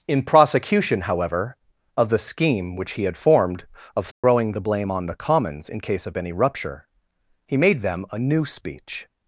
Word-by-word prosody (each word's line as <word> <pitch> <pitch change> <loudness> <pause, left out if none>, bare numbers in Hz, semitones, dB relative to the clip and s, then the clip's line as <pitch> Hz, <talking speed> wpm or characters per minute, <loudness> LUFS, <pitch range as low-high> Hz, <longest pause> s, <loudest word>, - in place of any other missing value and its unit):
In 140 -4 +1
prosecution, 155 - +4
however, 90 +7 -3 0.4
of 115 -2 +2
the 115 - +3
scheme 105 - 0
which 95 0 -5
he 105 - -5
had 90 -3 -2
formed, 90 - +3 0.3
of - - -3
throwing 120 -3 +2
the 105 - -6
blame 100 0 -2
on 95 -1 -4
the 85 - -7
commons 85 - -1
in - - -9
case - - -4
of - - -9
any 90 -1 -5
rupture, 85 - -2 0.6
he 135 - -1
made 175 - +4
them 95 -1 -4
a 105 - -7
new 150 +5 +1
speech. - - -9
105 Hz, 180 wpm, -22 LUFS, 90-140 Hz, 0.6 s, prosecution